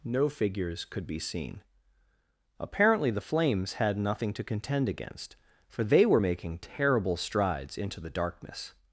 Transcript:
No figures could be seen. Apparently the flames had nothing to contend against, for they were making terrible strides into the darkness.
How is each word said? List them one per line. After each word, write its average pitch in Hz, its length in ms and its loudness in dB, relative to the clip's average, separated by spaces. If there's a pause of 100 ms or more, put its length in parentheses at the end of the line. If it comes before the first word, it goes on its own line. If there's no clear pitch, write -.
No 127 260 0
figures 98 540 -2
could 95 220 -8
be 80 140 -4
seen. 82 420 -8 (960)
Apparently 196 520 4
the 101 100 -2
flames 127 540 0
had 104 240 2
nothing 104 360 0
to 104 100 -6
contend 127 440 -2
against, - 480 -8 (320)
for - 160 -4
they 147 220 6
were 143 160 6
making 90 400 0
terrible 110 600 0
strides 82 600 -2
into 98 220 -6
the 80 100 -8
darkness. - 640 -6 (200)